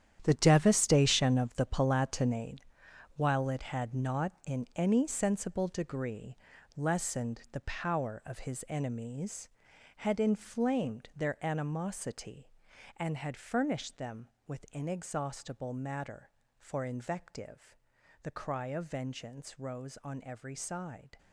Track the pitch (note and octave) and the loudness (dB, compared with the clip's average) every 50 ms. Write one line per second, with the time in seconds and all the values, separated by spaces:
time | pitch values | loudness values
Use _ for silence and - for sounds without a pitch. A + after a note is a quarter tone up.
0 | _ _ _ - - - C#3+ - - D#3+ D#3 D3+ - G#3 G#3+ - - - D#3 C#3+ | _ _ _ 0 4 4 4 8 10 10 10 10 10 8 6 6 6 6 8 8
1 | C#3 C3+ - - C#3 B2+ B2+ B2+ B2 A#2+ - - B2+ - - - C3+ C3+ C3+ C3 | 8 8 6 4 6 6 6 4 4 2 0 -2 -2 0 2 2 4 4 6 4
2 | C3+ C3 - - C3+ B2 A#2+ A2+ A#2 - - C#3 - - _ _ - - - - | 2 0 2 2 2 2 2 0 -4 -8 -10 -14 -16 -20 _ _ -20 -20 -20 -20
3 | - - - - D3 C#3+ C#3 C3+ C3+ C3+ C3 B2+ - - - B2+ B2 A#2 B2+ C3 | -20 -16 -4 0 2 2 4 2 2 0 -2 -4 -4 -4 -2 -2 -2 -2 -2 -2
4 | C3 C3 B2+ C#3 D#3 F#3+ - _ - - C3+ B2+ B2 - _ - F3 F#3+ G#3+ A#3+ | 0 0 0 0 -2 -2 -4 _ -6 -4 -4 -4 -4 -4 _ 0 2 4 4 4
5 | C#4+ D#4 - - G#3+ G3 G#3 - - G3 - F#3+ F#3 F3+ - - E3 - - C3+ | 4 2 0 0 2 2 2 0 -2 -4 -2 -2 -2 -2 -2 -4 -4 -4 -4 -4
6 | C3 B2 A2 G#2 B2 B2 B2 _ - - - - - _ _ C#3+ C#3+ D#3 E3+ F3+ | -4 -4 -4 -6 -10 -14 -14 _ -20 -20 -20 -20 -20 _ _ -2 0 0 0 0
7 | - - - C3 A#2+ A#2 A#2 - - _ - C3+ _ - - - - E3+ E3+ D#3 | -2 -2 -2 -2 -2 -2 -4 -6 -10 _ -10 -8 _ -6 -8 -4 -2 0 0 0
8 | C3+ A2+ A2 - _ - A#2 - - C#3 B2+ - - - D3+ D3 C#3+ B2+ A#2+ A2+ | 0 -2 -6 -8 _ -12 -10 -8 -8 -8 -8 -8 -8 -6 -4 -2 -2 -2 -4 -4
9 | A2+ A#2+ B2 C3+ E3 G#3 - - - - _ _ _ - - - - - _ - | -6 -8 -6 -6 -6 -6 -8 -12 -14 -16 _ _ _ -20 -20 -20 -20 -20 _ -4
10 | - G#3 G#3+ G#3+ A3 G#3+ G#3+ - - - - A#3 A#3 B3+ C4+ B3+ F3+ B2 A2 A#2 | -2 0 2 4 4 4 4 2 -2 -8 -2 0 2 2 2 2 0 -2 -4 -6
11 | - - _ C#3+ D3+ D3 C#3+ _ - D#3+ D#3 D#3 D3 D3 D3+ D#3+ F3 G3+ G3 - | -12 -16 _ -2 -2 -2 -2 _ -2 0 0 0 0 -2 -2 -2 -4 -4 -6 -6
12 | - C3+ - - - - - - B2+ - - - _ _ - - - - - - | -6 -8 -8 -8 -14 -14 -16 -16 -20 -20 -20 -20 _ _ -20 -20 -20 -20 -10 -6
13 | E3+ E3 D#3 C3+ D3+ D3 C3+ - - - - A#3+ C4+ D4+ G#3+ C3+ - - - - | -4 -4 -2 -4 -4 -8 -8 -8 -8 0 0 2 2 2 0 -2 -4 -10 -10 -8
14 | C3+ A#2+ A2+ A2 A#2+ _ _ _ _ - C#3+ C3+ - - - C#3+ C#3+ D#3+ F#3 F3+ | -8 -8 -8 -10 -14 _ _ _ _ -10 -10 -10 -10 -10 -8 -6 -4 -4 -4 -4
15 | D#3+ - - D#3 C#3+ C#3 C3 - - - B2+ _ C3 B2 B2+ B2+ C3+ C#3 C#3 C#3+ | -6 -4 -4 -4 -4 -4 -6 -10 -10 -10 -10 _ -6 -6 -4 -4 -4 -4 -4 -4
16 | C#3 C#3 A2 - - _ _ _ _ _ _ _ - - - C#3 C3 B2+ B2 B2 | -6 -8 -10 -16 -18 _ _ _ _ _ _ _ -12 -6 -4 -4 -4 -2 -4 -6
17 | A#2+ - E3+ F3+ - - - - G#2 - - _ - - _ _ _ _ _ _ | -4 -4 -6 -6 -6 -12 -12 -12 -12 -12 -14 _ -20 -20 _ _ _ _ _ _
18 | _ - - _ - D3+ _ - - - C#3 B2+ B2+ B2+ C#3 E3 F3 D#3 - C3 | _ -20 -20 _ -14 -12 _ -8 -6 -4 -4 -4 -4 -4 -4 -6 -6 -4 -6 -4
19 | B2+ C3 B2+ - - A#2 B2+ C#3 - - - - C3 C3 B2+ B2 C3 C3+ - - | -4 -4 -6 -8 -12 -12 -14 -12 -14 -14 -14 -10 -8 -8 -8 -8 -10 -10 -12 -12
20 | - C#3+ C3+ C3+ - C3 B2+ A#2+ - C3+ C3+ - - - F3 F3+ F#3 E3+ B2 - | -10 -8 -8 -8 -8 -10 -12 -10 -10 -12 -10 -10 -8 -6 -6 -6 -6 -8 -10 -12
21 | - - - - _ _ | -16 -20 -20 -20 _ _